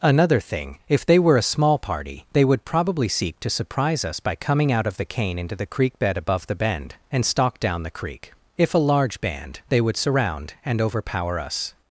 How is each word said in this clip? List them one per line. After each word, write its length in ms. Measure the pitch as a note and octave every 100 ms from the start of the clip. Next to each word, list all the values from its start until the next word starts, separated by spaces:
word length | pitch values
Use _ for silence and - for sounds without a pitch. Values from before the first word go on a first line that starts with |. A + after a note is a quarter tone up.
Another 360 | D#3+ C#3+ E3+ B2+
thing: 400 | - E2 C#2 C#2+ _
if 160 | C#3+
they 140 | - F3
were 180 | E3+ C3
a 60 |
small 340 | - - D3+ D3
party, 480 | - D#2+ C#2 C#2 _
they 100 | C#3+
would 220 | C3+ C3+
probably 420 | - E3 F3 E3 A2
seek 320 | - F2 -
to 120 | B2
surprise 520 | - - - D3 D#3+
us 160 | E2 -
by 160 | G#2
coming 360 | E2 - D3 D3
out 160 | A#2 G#2+
of 100 | F#2+
the 80 |
cane 320 | - - G2+ F2
into 180 | F2
the 120 | F#2+ G#2
creek 320 | - C3 _
bed 180 | G#2 F2
above 300 | E2 F#2 -
the 80 |
bend, 400 | F#2+ A2 E2 B1+ - _
and 120 | C3
stalk 360 | A#2 - B2+ -
down 240 | G#2+ F2
the 80 | E2
creek. 420 | - E2 C2+ - _ _ -
If 160 | E3+
a 60 | F3
large 420 | D3 C#3+ C3 -
band, 400 | G2 D2 B1 - _
they 100 | B2
would 160 | A#2 -
surround 580 | D3 C3+ G#2 D2+ D2+ -
and 160 | C#3 A2+
overpower 600 | A2 A2 - F#2+ F2 F2
us. 340 | C#2+ - - _ _